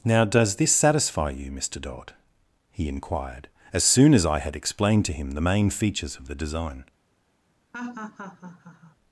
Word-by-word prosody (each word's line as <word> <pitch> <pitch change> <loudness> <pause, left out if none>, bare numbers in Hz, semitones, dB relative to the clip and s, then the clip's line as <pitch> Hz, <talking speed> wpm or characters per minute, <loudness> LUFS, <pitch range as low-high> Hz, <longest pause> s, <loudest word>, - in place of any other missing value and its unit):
"Now, 115 -1 +3
does 105 -1 +2
this 160 - +3
satisfy 150 - +2
you, 70 0 -12
Mister 65 0 -7
Dodd?" 65 -2 -15 0.6
he 80 - -7
inquired, 70 -1 -9 0.2
as - - 0
soon 145 +3 +7
as 100 -9 +3
I 75 -2 -1
had - - -9
explained 105 -2 0
to - - -4
him 70 -3 -10
the 80 +4 -3
main 100 +2 +1
features 100 0 -4
of 65 - -21
the 75 - -12
design. 75 -3 -9
80 Hz, 150 wpm, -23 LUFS, 70-105 Hz, 0.6 s, soon